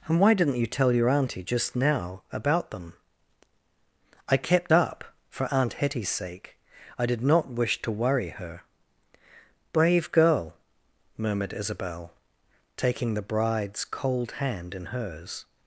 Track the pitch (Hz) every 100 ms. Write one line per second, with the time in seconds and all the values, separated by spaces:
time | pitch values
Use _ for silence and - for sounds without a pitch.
0 | - 170 202 202 156 123 117 - 131 120
1 | 117 143 135 - 90 123 - 123 143 139
2 | 87 95 _ 117 139 165 - 98 85 -
3 | _ _ _ _ _ _ _ _ _ _
4 | _ - - 139 - 180 - 160 139 -
5 | - _ _ - 131 135 123 - 143 131
6 | 101 - 92 90 - _ _ - - -
7 | 120 117 131 160 - 120 113 - - 107
8 | 123 135 87 - 87 85 _ _ _ _
9 | _ _ _ - _ _ _ 160 165 175
10 | - 165 165 131 80 - _ _ _ _
11 | _ - 110 101 98 - 101 95 92 85
12 | 85 _ _ _ _ _ _ - 127 120
13 | 120 104 104 107 113 113 101 - - -
14 | 135 127 120 - 139 98 87 92 92 123
15 | 107 80 87 - - _